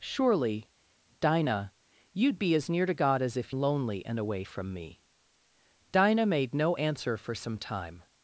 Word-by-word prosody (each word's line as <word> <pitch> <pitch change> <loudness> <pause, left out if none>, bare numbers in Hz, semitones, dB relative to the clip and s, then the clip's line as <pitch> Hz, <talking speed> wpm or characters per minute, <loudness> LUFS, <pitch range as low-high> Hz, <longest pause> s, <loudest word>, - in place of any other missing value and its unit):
Surely, 130 - +1 0.5
Dinah, 150 -11 +1 0.4
you'd 260 +7 +2
be 175 -5 +3
as 155 -1 0
near 175 +2 +2
to 185 - +2
God 135 -5 +3
as 130 -1 -2
if 125 - -5
lonely 135 -8 -1
and 115 0 -4
away 105 -3 -3
from 95 -1 -8
me." 85 -3 -13 0.9
Dinah 210 +4 +5
made 145 - +1
no 160 +4 +2
answer 145 -7 -2
for 115 +2 -7
some 110 0 -6
time. 90 -3 -8
135 Hz, 160 wpm, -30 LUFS, 105-170 Hz, 0.9 s, Dinah